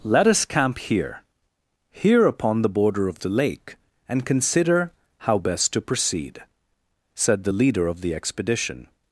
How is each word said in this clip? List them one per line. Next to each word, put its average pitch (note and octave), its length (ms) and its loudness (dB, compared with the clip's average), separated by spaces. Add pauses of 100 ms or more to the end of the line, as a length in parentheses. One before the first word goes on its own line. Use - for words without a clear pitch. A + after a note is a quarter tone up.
"Let B2 220 4
us G#3+ 200 4
camp C3+ 340 0
here D#2 420 -4 (680)
here A3+ 340 4
upon A2+ 380 0
the G#2 100 0
border G2+ 340 2
of F2+ 120 -6
the - 100 -4
lake A2 460 -2 (340)
and B2+ 160 -4
consider E3+ 680 0 (340)
how A2 100 2
best F2+ 380 -2
to A2+ 80 0
proceed," F2 600 -4 (760)
said G2+ 280 0
the G2 80 0
leader G2 380 2
of E2+ 140 -6
the F2 120 -2
expedition. F2 760 -6 (220)